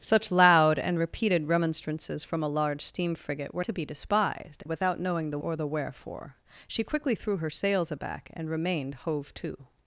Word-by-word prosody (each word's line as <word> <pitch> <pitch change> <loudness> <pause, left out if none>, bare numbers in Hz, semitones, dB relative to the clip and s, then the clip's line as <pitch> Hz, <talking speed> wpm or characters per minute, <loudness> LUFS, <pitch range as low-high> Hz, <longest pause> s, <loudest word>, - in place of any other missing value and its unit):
Such 220 -1 +3
loud 170 -4 +8
and 175 - -1
repeated 165 0 +1
remonstrances 160 -2 0
from 160 +3 -4
a 150 - 0
large 150 0 -1
steam 175 -2 +1
frigate 145 -3 -7
were 180 - -2
to 225 - -4
be 170 - -4
despised, 155 +1 -2
without 175 +2 -1
knowing 170 -4 -2
the 145 - -4
or 165 +2 -3
the 155 -1 -4
wherefore, 150 -1 -7 0.3
she 225 - -1
quickly 290 -2 -1
threw 205 -1 -3
her 160 -2 -3
sails 190 +1 +1
aback 150 -2 -8
and 160 -2 -7
remained 160 -4 -2
hove 145 +1 -5
to. - - -8
165 Hz, 180 wpm, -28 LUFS, 150-180 Hz, 0.3 s, loud